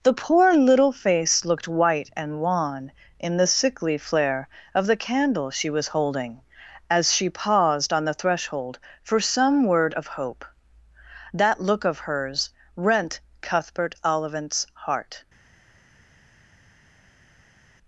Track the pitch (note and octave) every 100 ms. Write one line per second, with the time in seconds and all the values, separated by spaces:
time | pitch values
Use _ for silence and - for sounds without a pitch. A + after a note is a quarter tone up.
0 | C4 B3+ - E4+ F#4 E4 B3+ C4 C#4 B3+
1 | G3+ E3+ E3 - E3+ E3 - E3 E3+ D#3
2 | - - D3+ D3+ E3 F3+ D3+ C3+ C3+ _
3 | - _ - F3 F3+ - C4 - E3 D3+
4 | - D#3+ C#3+ C3 C3+ - - F#3 G3 A3
5 | - B3+ C#4+ F#3+ C3+ - D#3+ D3+ D3 D#3
6 | D3 C#3 B2 A#2 _ - - - _ F3
7 | E3 - F#3 - G#3 G#3 E3 D3 C#3+ D#3+
8 | D#3 D3+ F#3 F3 - C#3+ B2+ B2+ - -
9 | - A3 - B3 C4 C#4+ A3+ E3+ D#3+ -
10 | D3+ - C3 - - _ _ - _ _
11 | - - - E3+ G#3 - F#3 G#3+ F#3 D3+
12 | - C#3+ C3+ C#3 - _ _ - F#3 A3+
13 | E3 - _ _ - E3+ - - E3+ -
14 | E3 D#3 D#3 D3+ D3+ - - - - C3
15 | - - _ _ _ _ _ _ _ _
16 | _ _ _ _ _ _ _ _ _ _
17 | _ _ _ _ _ _ _ _